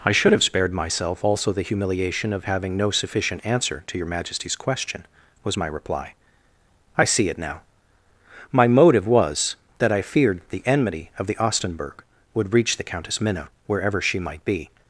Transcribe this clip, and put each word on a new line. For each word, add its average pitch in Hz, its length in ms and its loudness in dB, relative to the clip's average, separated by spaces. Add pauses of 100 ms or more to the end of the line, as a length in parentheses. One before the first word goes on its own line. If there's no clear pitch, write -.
"I 104 80 4
should 202 200 4
have 196 120 4
spared 92 300 0
myself 87 500 -4
also 104 300 0
the 95 80 -2
humiliation 92 720 -2
of 95 120 -6
having 95 300 -2
no 101 140 0
sufficient - 560 -4
answer 110 400 -2
to - 140 -8
your 82 80 -4
Majesty's - 480 -6
question," - 500 -6 (380)
was 104 140 -4
my 90 100 -2
reply. 76 480 -8 (800)
"I 104 80 4
see 104 240 2
it 76 80 -4
now. 78 260 -8 (920)
My 123 160 6
motive 123 400 8
was 95 480 2 (240)
that 117 100 4
I 101 120 0
feared 107 480 2
the 95 140 -8
enmity 107 540 0
of 98 80 -4
the 104 80 -2
Ostenburg 85 680 -4 (280)
would 101 200 -2
reach 117 240 2
the - 80 -10
Countess - 360 -8
Minna 98 280 -2 (180)
wherever 98 340 0
she - 200 -2
might 82 260 -8
be. 87 260 -4 (200)